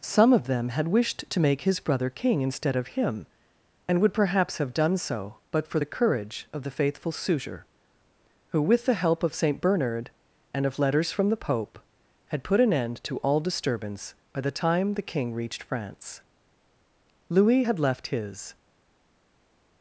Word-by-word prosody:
Some 225 Hz, +4 st, +6 dB
of 130 Hz, -, +3 dB
them 125 Hz, -2 st, -1 dB
had 155 Hz, +6 st, -1 dB
wished 235 Hz, +7 st, +1 dB
to -, -, -1 dB
make 140 Hz, -3 st, +3 dB
his 190 Hz, -1 st, +1 dB
brother 130 Hz, -4 st, 0 dB
king 235 Hz, -, 0 dB
instead 135 Hz, +1 st, -1 dB
of 125 Hz, -, -3 dB
him, 225 Hz, -, -2 dB, 0.6 s
and 180 Hz, 0 st, +2 dB
would 210 Hz, -2 st, +4 dB
perhaps 195 Hz, -3 st, +2 dB
have 140 Hz, -5 st, -3 dB
done 160 Hz, +5 st, +2 dB
so 110 Hz, -, -5 dB
but 155 Hz, -1 st, 0 dB
for 155 Hz, -, 0 dB
the 150 Hz, -, +2 dB
courage 125 Hz, -, -1 dB
of 150 Hz, -3 st, -6 dB
the 140 Hz, -, -6 dB
faithful 145 Hz, +4 st, -2 dB
Suger, 160 Hz, -4 st, -3 dB, 0.8 s
who, 155 Hz, -2 st, +1 dB
with 235 Hz, +8 st, +4 dB
the 255 Hz, -, +4 dB
help 165 Hz, -3 st, +1 dB
of 165 Hz, -, 0 dB
Saint 150 Hz, -3 st, 0 dB
Bernard 130 Hz, -12 st, 0 dB, 0.4 s
and 140 Hz, 0 st, 0 dB
of 135 Hz, +1 st, -2 dB
letters 145 Hz, +4 st, +2 dB
from 200 Hz, +1 st, +1 dB
the 225 Hz, -, +2 dB
Pope, 120 Hz, -, -4 dB, 0.5 s
had 150 Hz, -4 st, -5 dB
put 200 Hz, +8 st, +3 dB
an 235 Hz, -6 st, +5 dB
end 120 Hz, -5 st, -2 dB
to -, -, -4 dB
all 145 Hz, +3 st, +2 dB
disturbance 115 Hz, -, -4 dB, 0.2 s
by 135 Hz, -, -4 dB
the 140 Hz, +1 st, -1 dB
time 175 Hz, +6 st, +1 dB
the 205 Hz, 0 st, -4 dB
king 125 Hz, -7 st, -4 dB
reached 115 Hz, 0 st, -6 dB
France. 110 Hz, -7 st, -8 dB, 1.1 s
Louis 215 Hz, +8 st, +6 dB
had 235 Hz, -6 st, +1 dB
left 135 Hz, -4 st, 0 dB
his 105 Hz, -7 st, -6 dB
150 Hz, 175 wpm, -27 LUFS, 130-190 Hz, 1.1 s, Some